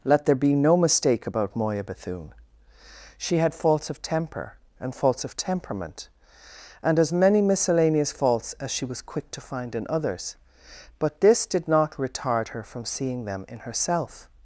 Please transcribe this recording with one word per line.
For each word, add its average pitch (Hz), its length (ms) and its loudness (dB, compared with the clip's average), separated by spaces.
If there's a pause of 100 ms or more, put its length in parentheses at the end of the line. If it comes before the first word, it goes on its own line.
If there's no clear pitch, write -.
Let 147 220 4
there 143 100 6
be 143 200 2
no 151 220 6
mistake 151 500 2
about 104 280 -2
Moya 107 280 -2
Bethune. 90 500 -10 (840)
She - 180 -2
had 160 160 2
faults 156 380 0
of - 100 -10
temper, - 560 -6 (220)
and 127 160 -8
faults - 280 2
of - 140 -10
temperament, 101 720 -6 (720)
and 160 160 2
as 160 160 2
many 190 260 4
miscellaneous 170 720 2
faults 120 480 0
as 135 120 -8
she - 140 -4
was 123 180 -10
quick - 260 -8
to - 120 -14
find 123 340 -10
in 110 140 -4
others; 143 480 -4 (600)
but - 240 -2
this 214 240 6
did 175 220 -2
not 156 300 4
retard 123 500 -2
her 117 160 -10
from 120 200 -12
seeing 123 420 -6
them 98 220 -6
in - 120 -16
herself. - 680 -4 (180)